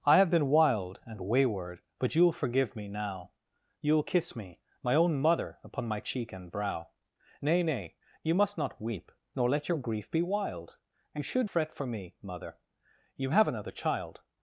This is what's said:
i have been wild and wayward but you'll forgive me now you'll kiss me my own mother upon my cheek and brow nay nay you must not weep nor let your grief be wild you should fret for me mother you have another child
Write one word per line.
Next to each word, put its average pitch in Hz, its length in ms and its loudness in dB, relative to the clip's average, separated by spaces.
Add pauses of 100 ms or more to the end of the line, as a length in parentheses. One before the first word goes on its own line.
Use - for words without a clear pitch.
i 151 120 8
have 185 120 6
been 160 180 2
wild 127 580 2
and 110 160 -10
wayward 98 600 0 (180)
but 127 160 -2
you'll 170 160 6
forgive 127 440 -2
me 104 120 -8
now 101 440 -6 (500)
you'll 151 220 4
kiss - 320 -2
me 95 260 -8 (200)
my 123 140 2
own 165 240 4
mother 135 440 2
upon 120 240 -4
my 107 120 -2
cheek 117 340 -4
and 92 180 -10
brow 95 380 -2 (520)
nay 165 220 2
nay 123 320 -2 (280)
you 160 120 2
must 196 220 0
not 143 240 -4
weep 107 300 -4 (240)
nor 123 140 2
let 147 200 0
your 170 80 2
grief 113 340 -4
be 160 120 2
wild 170 540 -4 (380)
you 147 80 -4
should 247 260 0
fret 165 280 0
for 139 140 -4
me 101 360 -6
mother 87 340 -8 (600)
you 131 140 -2
have 165 160 4
another 110 240 -4
child 95 500 -6 (240)